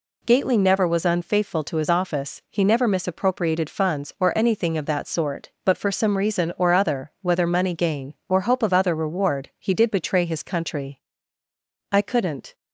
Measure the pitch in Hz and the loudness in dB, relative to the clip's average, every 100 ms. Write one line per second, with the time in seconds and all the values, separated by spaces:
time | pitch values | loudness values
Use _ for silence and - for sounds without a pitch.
0 | _ _ - 254 269 226 190 190 180 170 | _ _ 2 2 4 2 4 4 2 2
1 | 175 175 - 208 208 165 151 160 156 175 | 2 0 0 -2 0 -4 -2 -2 0 0
2 | 185 143 139 - _ - 196 233 240 185 | 0 -4 -4 -8 _ 0 2 2 2 0
3 | - - 190 - 170 160 151 - 190 147 | -4 -2 -2 0 -2 0 -4 -2 -2 -2
4 | 143 - 214 - 233 214 170 160 143 147 | -6 -2 0 2 0 0 -2 -2 -2 -4
5 | - - 151 139 - _ - 185 202 - | -2 -2 -2 -4 -12 _ -2 0 -2 0
6 | 214 196 208 208 165 - 175 180 196 135 | 0 0 0 0 -2 0 2 2 2 -2
7 | 135 _ 175 175 170 175 185 170 170 147 | -8 _ -2 0 2 0 -2 0 -2 -2
8 | 135 - _ 190 190 247 208 185 190 160 | -8 -14 _ -2 0 0 2 2 2 0
9 | 156 175 190 139 - _ - 180 226 185 | -2 -2 -2 -2 -8 _ -2 2 2 2
10 | - 185 170 160 - 175 165 151 135 139 | 0 0 0 -4 -4 -4 -4 -6 -6 -12
11 | _ _ _ _ _ _ _ _ _ 202 | _ _ _ _ _ _ _ _ _ 0
12 | - 240 190 139 - _ _ | 2 0 0 -4 -10 _ _